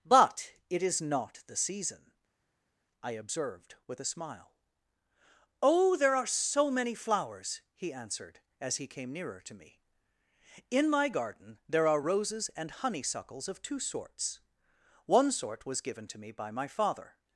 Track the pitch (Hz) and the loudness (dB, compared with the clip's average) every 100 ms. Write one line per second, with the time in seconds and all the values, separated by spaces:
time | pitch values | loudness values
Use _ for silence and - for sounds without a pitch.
0 | 160 262 196 - - _ _ 175 185 175 | 10 10 10 4 -14 _ _ 0 0 0
1 | 156 143 110 - - 107 - 202 180 92 | 0 -2 -2 -14 -8 -4 -2 -2 -6 -8
2 | _ _ _ _ _ _ _ _ _ _ | _ _ _ _ _ _ _ _ _ _
3 | 123 113 107 165 139 90 _ - - 127 | -8 -6 -6 -4 -4 -6 _ -20 -12 -8
4 | 135 - 160 107 - _ _ _ _ _ | -6 -6 -10 -12 -18 _ _ _ _ _
5 | _ _ _ _ _ _ 262 349 381 349 | _ _ _ _ _ _ 4 6 4 4
6 | 277 262 240 - - 285 294 254 240 214 | 4 4 0 -4 0 2 2 2 -2 -4
7 | - 202 135 98 98 - _ _ 175 131 | 0 0 0 -8 -10 -12 _ _ -8 -8
8 | 113 - 90 - _ _ 131 - 135 - | -10 -10 -12 -18 _ _ -6 -6 -6 -10
9 | 127 151 160 95 - 101 82 _ _ _ | -8 -8 -8 -10 -14 -18 -20 _ _ _
10 | _ _ _ _ _ - _ 254 311 294 | _ _ _ _ _ -20 _ 0 2 2
11 | 285 151 113 - 101 113 - 156 160 151 | 2 0 -4 -8 -20 -20 0 4 4 4
12 | 147 202 208 220 - - 156 - 262 170 | 2 0 0 -6 -8 -8 -8 -4 -4 -2
13 | 117 113 95 127 160 - - 185 - 123 | -4 -6 -8 -10 -10 -10 -8 -6 -6 -6
14 | - - - - _ _ _ _ _ _ | -10 -8 -6 -8 _ _ _ _ _ _
15 | - 208 285 - 113 113 - 131 131 110 | 4 6 6 0 -6 -8 -6 -6 -6 -8
16 | 107 107 104 - 107 113 139 - 208 135 | -12 -14 -14 -10 -8 -6 -6 0 0 0
17 | - _ _ | -10 _ _